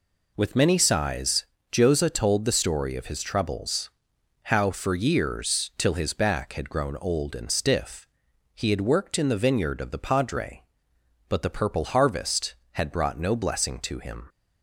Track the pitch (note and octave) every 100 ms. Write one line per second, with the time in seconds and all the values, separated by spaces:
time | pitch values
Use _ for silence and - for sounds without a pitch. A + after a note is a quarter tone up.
0 | _ _ _ - G#2 B2 D#3 F#3 - F2+
1 | C#2+ B1+ C2+ - - _ _ - A#2+ D3
2 | E3 - G#2 G#2 G#2+ - F#2 D2+ C2+ B1+
3 | - D2+ - G2+ F#2 A#1 - - - _
4 | _ _ _ _ - A2 G2+ - G2 F2+
5 | B2 E3+ D2 A1+ - - - - G#2 F2
6 | D2+ - G#2+ D#2 - - C#2 D#2+ C#2+ C#2+
7 | F#2 E2 C#2+ A#1+ A#1 - - G2+ - -
8 | _ _ _ _ _ - A2+ G2+ G2+ E3+
9 | G3 - C#3+ G#2 B2+ B2+ D2+ C2+ C2 -
10 | - C3+ C3+ - - - _ _ _ _
11 | _ _ _ F#2 F2 - G#2+ - D2+ B2+
12 | C#3 D#2 - - - - _ - D#2 E2+
13 | D2+ C2 F2 A#2 F#2 - - B1+ - B1+
14 | A#1 A1+ A1+ _ _ _